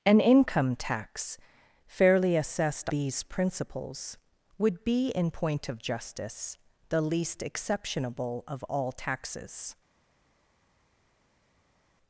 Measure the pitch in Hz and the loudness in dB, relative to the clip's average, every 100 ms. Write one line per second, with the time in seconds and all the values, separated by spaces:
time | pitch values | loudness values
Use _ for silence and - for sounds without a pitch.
0 | 196 214 226 269 262 165 131 123 - 113 | 8 8 10 8 6 2 2 0 -4 -6
1 | - - - - - _ _ _ _ - | -6 -12 -12 -14 -20 _ _ _ _ 4
2 | 185 190 185 165 147 - 156 - - 147 | 6 6 4 2 0 -2 -2 -2 -4 -2
3 | 143 - - - 185 - - 131 135 135 | -2 -4 -8 -2 -2 -2 -8 -8 -10 -12
4 | - - _ _ _ - 214 175 - 240 | -14 -16 _ _ _ 0 0 0 -2 0
5 | 262 - 170 - 160 147 - 117 - 117 | 0 0 -2 -2 -2 -2 -6 -8 -6 -6
6 | - - 101 - - - _ _ _ 160 | -8 -10 -10 -10 -14 -14 _ _ _ -2
7 | 156 170 165 - - - - 202 - 160 | 0 -2 -4 -6 -8 -8 -4 -4 -4 -4
8 | 127 123 127 120 - 135 - 139 127 - | -4 -4 -6 -6 -8 -10 -4 -4 -4 -6
9 | - 131 - - - - - - _ _ | -6 -6 -8 -12 -14 -14 -16 -18 _ _
10 | _ _ _ _ _ _ _ _ _ _ | _ _ _ _ _ _ _ _ _ _
11 | _ _ _ _ _ _ _ _ _ _ | _ _ _ _ _ _ _ _ _ _